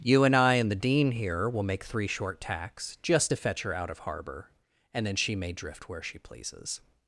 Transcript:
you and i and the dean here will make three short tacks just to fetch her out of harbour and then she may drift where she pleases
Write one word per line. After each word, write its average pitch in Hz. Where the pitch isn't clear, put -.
you 131
and 135
i 127
and 113
the 104
dean 131
here 98
will 120
make 98
three 104
short -
tacks -
just 160
to 139
fetch -
her 98
out 87
of 80
harbour 76
and 117
then 98
she -
may 90
drift -
where 85
she -
pleases -